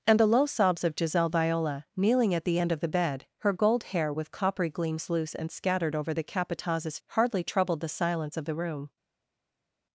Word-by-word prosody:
And 220 0 +7
the 225 - +8
low 240 +6 +5
sobs 190 - +2
of 170 -2 +1
Giselle 165 0 +2
Viola, 160 -3 0
kneeling 215 +1 +3
at 165 -1 -1
the 175 -1 +2
end 175 -1 +1
of 160 - -1
the 165 - -1
bed, 155 -5 -1
her 205 - +3
gold 215 +5 +2
hair 160 -5 -1
with 155 +1 -5
coppery 190 -3 -1
gleams 160 +1 -4
loose 160 -2 -1
and 160 0 -6
scattered 185 -4 -1
over 155 +1 -2
the 160 -1 -2
Capataz's 165 -3 -3
hardly 225 -5 +1
troubled 180 -3 0
the 165 - -4
silence 165 -2 -2
of 160 -2 -4
the 155 - -2
room. 155 -3 -5
170 Hz, 200 wpm, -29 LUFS, 160-185 Hz, -, the